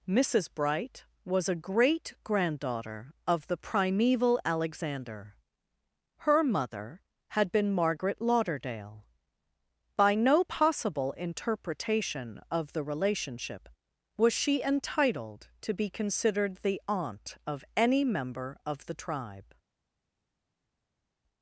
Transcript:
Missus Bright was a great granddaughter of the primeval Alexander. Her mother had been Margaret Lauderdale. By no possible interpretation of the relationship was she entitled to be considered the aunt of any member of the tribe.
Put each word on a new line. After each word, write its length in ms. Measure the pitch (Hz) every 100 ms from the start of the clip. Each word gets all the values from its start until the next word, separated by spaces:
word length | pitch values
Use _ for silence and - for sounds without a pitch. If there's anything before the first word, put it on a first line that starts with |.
| -
Missus 400 | 202 269 220 -
Bright 580 | - 147 151 262 - - _
was 220 | 180 185 175
a 80 |
great 600 | 170 190 202 262 320 - -
granddaughter 880 | - 208 175 151 139 117 113 110 127 - -
of 180 | 170
the 120 | - 180
primeval 800 | - 214 190 190 247 254 247 240
Alexander. 920 | - 165 160 156 156 139 120 107 101 _ _ _ _ _ _ _ _ _
Her 260 | - 302
mother 600 | 294 180 123 104 107 165 _ _ _
had 220 | - 202
been 240 | 214 208
Margaret 440 | 196 165 160 190 -
Lauderdale. 880 | 233 240 208 147 131 113 104 107 - _ _ _ _ _ _ _ _
By 200 | - 202
no 300 | 214 240 311
possible 680 | 349 - 311 302 208 147 135
interpretation 1300 | - 175 165 - 220 - 151 - 220 - 143 117 101 -
of 240 | 170 151
the 120 | 165
relationship 840 | 143 147 196 208 - 117 - 101 - _ _ _ _ -
was 160 | 226
she 300 | - - 285
entitled 880 | 277 277 - - 277 151 110 104 - _
to 120 | -
be 160 | 190 208
considered 680 | - 202 - - 196 202 185
the 220 | 202 196 -
aunt 500 | 202 143 98 - -
of 200 | - 143 - -
any 280 | 233 269
member 520 | 277 175 127 127 127 135
of 220 | - 143 -
the 80 |
tribe. 580 | 160 - 147 113 98 - _ _ _ _ _ _ _ _ _ _ _ _ _ _ _ _ _ _ _